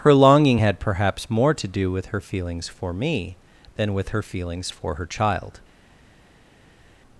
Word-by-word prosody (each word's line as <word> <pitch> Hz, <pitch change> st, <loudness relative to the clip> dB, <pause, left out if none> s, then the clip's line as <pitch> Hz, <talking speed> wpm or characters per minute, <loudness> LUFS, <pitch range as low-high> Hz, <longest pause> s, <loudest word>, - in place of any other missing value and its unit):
Her 150 Hz, -1 st, +9 dB
longing 135 Hz, -1 st, +8 dB
had 105 Hz, -5 st, +2 dB
perhaps 100 Hz, -2 st, -2 dB
more 120 Hz, +7 st, +3 dB
to 120 Hz, -, -6 dB
do 95 Hz, -1 st, -2 dB
with 95 Hz, 0 st, -5 dB
her 105 Hz, -, -5 dB
feelings 85 Hz, -3 st, -7 dB
for 90 Hz, -2 st, -8 dB
me 95 Hz, -, -4 dB, 0.4 s
than 105 Hz, -2 st, -2 dB
with 95 Hz, 0 st, -4 dB
her 105 Hz, -1 st, -2 dB
feelings 90 Hz, -1 st, -7 dB
for -, -, -7 dB
her -, -, -8 dB
child. -, -, -3 dB
100 Hz, 160 wpm, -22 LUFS, 90-120 Hz, 0.4 s, Her